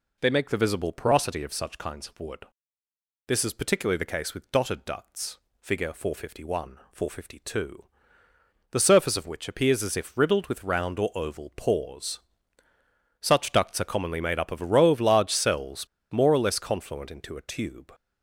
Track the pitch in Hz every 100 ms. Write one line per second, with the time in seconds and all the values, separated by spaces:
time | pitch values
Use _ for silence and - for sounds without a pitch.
0 | _ _ 127 143 139 110 110 101 85 -
1 | 120 139 - 85 73 - 80 - 82 73
2 | - - 78 65 - _ _ _ _ _
3 | _ _ - 104 113 - - 196 104 87
4 | 85 85 82 90 _ 131 127 - - 65
5 | _ - - - _ _ - 92 82 -
6 | 92 78 - - 80 87 - 69 _ -
7 | 82 - - - - 113 73 - _ _
8 | _ _ _ _ _ _ _ 123 - 190
9 | - 98 82 80 - - 131 123 101 92
10 | - - 156 202 - - 95 90 90 90
11 | 104 92 78 73 73 - - 90 67 67
12 | - - _ _ _ _ _ _ _ _
13 | _ _ - 147 - - - - - 104
14 | 87 82 85 82 80 82 85 117 165 131
15 | 113 110 98 - - 78 67 67 - _
16 | _ 107 139 147 107 - - - - 73
17 | 69 85 - 76 - - 95 62 65 -
18 | _ _